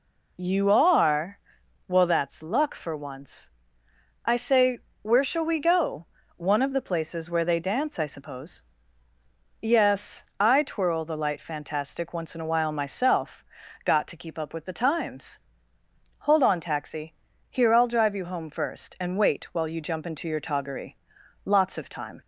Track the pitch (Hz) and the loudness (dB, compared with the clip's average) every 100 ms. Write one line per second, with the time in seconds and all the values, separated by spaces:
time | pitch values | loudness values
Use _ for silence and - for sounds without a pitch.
0 | _ _ _ - 180 190 196 214 330 285 | _ _ _ -6 -2 2 4 6 6 4
1 | 160 151 175 - _ _ _ _ - 185 | 4 2 -4 -12 _ _ _ _ 0 2
2 | 175 160 139 - 160 220 302 - 170 151 | 4 2 0 -8 -2 0 0 -4 -8 -6
3 | 143 135 139 - - _ _ _ _ _ | -8 -10 -12 -14 -16 _ _ _ _ _
4 | _ _ - 240 - 262 254 247 _ _ | _ _ -2 0 4 4 4 0 _ _
5 | - 240 277 330 320 330 320 359 190 127 | 2 2 2 -2 0 0 2 2 0 -4
6 | - _ _ _ 175 214 269 269 - 170 | -14 _ _ _ 2 2 2 -2 0 -2
7 | 156 170 160 170 165 170 175 233 302 - | -2 -6 -2 0 2 0 0 -2 -2 -4
8 | 151 - - 127 151 - _ _ _ _ | -4 -6 -10 -10 -8 -10 _ _ _ _
9 | _ _ _ _ _ _ 220 233 208 202 | _ _ _ _ _ _ 2 4 6 4
10 | - - - _ 214 269 285 - 180 165 | -2 -4 -10 _ 2 4 0 -2 0 0
11 | 160 156 147 147 - 151 147 147 143 - | -2 -2 -2 -4 -6 -8 -4 -4 -2 -4
12 | 165 170 160 165 160 160 156 151 143 - | -6 -6 -6 -6 -2 0 0 -2 -4 0
13 | 254 175 131 - _ - - - - 156 | 2 2 0 -14 _ -20 -20 -6 0 0
14 | - 160 165 160 147 165 - 180 254 339 | 0 -10 -10 -8 -8 -8 -8 -2 0 0
15 | 160 131 - - _ _ _ _ _ _ | -4 -8 -10 -10 _ _ _ _ _ _
16 | - _ - 302 247 180 170 147 - 160 | -20 _ 2 4 4 2 -2 -4 -4 -8
17 | 156 _ _ _ _ - 233 233 247 233 | -10 _ _ _ _ 0 4 4 4 2
18 | 220 196 175 180 160 - 139 - - - | 2 0 -6 -6 -6 -4 -4 -4 -10 -6
19 | 180 185 202 143 - 165 160 165 151 160 | -4 2 2 2 -6 -4 -4 -4 -4 -6
20 | 165 160 170 151 - 143 139 131 92 _ | -6 -6 -4 -6 -2 -4 -4 -8 -10 _
21 | _ _ - _ - 202 185 - 143 - | _ _ -20 _ 0 2 2 -4 -8 -10
22 | 110 87 | -10 -12